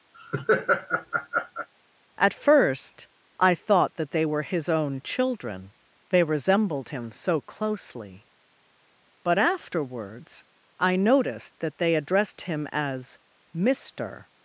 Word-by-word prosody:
At - - +5
first 285 - +3 0.3
I 185 -1 +7
thought 190 +2 +2
that 155 -3 -5
they 160 -1 +2
were 150 -1 -1
his 170 -2 -3
own 150 -5 0
children, 120 - -3 0.4
they 180 -1 +6
resembled 155 - +1
him 120 -5 -8
so 170 -4 -1
closely. 125 - -7 1.0
But 175 0 +3
afterwards 130 - -2 0.3
I 185 +1 +3
noticed 245 +7 +2
that 160 -3 -5
they 165 -2 +2
addressed 185 +7 0
him 150 -4 -4
as 135 -3 -4 0.4
'Mister.' 235 +11 -2
160 Hz, 105 wpm, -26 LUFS, 135-190 Hz, 1.0 s, I